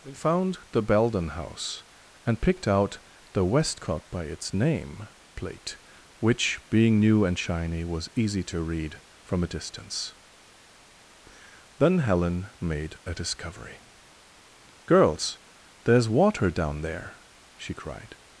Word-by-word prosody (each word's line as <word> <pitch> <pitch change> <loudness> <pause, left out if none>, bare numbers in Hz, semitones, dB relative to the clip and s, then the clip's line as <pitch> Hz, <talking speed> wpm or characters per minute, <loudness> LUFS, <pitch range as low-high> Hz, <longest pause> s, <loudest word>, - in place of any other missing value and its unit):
They 135 -1 -15
found 180 +6 0
the 115 - +2
Belden 105 -5 +2
House, 75 -4 -7 0.4
and 115 -2 0
picked 185 -4 +1
out 100 0 +2 0.3
the 100 -3 +2
Westcott 150 - 0
by - - -6
its - - -8
name 70 - -1 0.3
plate, - - -9 0.4
which, 115 +2 +2
being 110 0 +6
new 110 0 +6
and 90 -2 0
shiny, 85 -1 -3
was 85 -1 -5
easy 105 -6 0
to 85 -2 -5
read 80 -2 -6 0.2
from 90 -2 -2
a 85 - -5
distance. - - -6 1.6
Then 185 +1 +5
Helen 90 - +1
made 80 -2 -5
a - - -6
discovery. - - -7 1.1
"Girls, - - +5 0.4
there's 120 -1 +5
water 140 - +4
down 75 -3 -3
there," 80 0 -8 0.3
she - - -9
cried. - - -13
100 Hz, 125 wpm, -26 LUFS, 85-115 Hz, 1.6 s, being